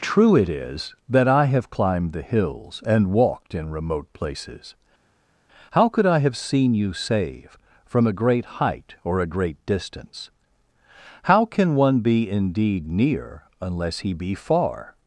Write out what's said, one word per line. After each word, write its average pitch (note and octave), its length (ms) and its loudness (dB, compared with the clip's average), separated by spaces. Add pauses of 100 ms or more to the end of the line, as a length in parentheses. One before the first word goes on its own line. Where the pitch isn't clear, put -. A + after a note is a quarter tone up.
True G#3+ 340 4
it G2 140 4
is C#2 460 -10 (120)
that B2 200 2
I C#3 180 4
have B2+ 240 0
climbed F2+ 420 0
the - 120 -8
hills F2+ 640 -4
and G#2+ 280 2
walked - 400 0
in D#2 160 -6
remote D#2 440 -6
places. - 640 -10 (960)
How A3 180 4
could A3 160 2
I F3 140 4
have C#3 180 0
seen C3 380 2
you G2+ 180 0
save F2 640 -4 (300)
from A#2+ 200 2
a G#2+ 60 0
great A#2+ 320 0
height - 580 -6
or F2+ 160 -2
a F2 80 0
great E2+ 380 -4
distance? - 680 -8 (920)
How A3 240 4
can F3+ 280 0
one C3+ 260 4
be A2+ 280 2
indeed G2 580 0
near F2 580 -2 (160)
unless F2 400 -6
he F#2+ 120 -4
be F2+ 220 -6
far? F#2+ 600 -4 (120)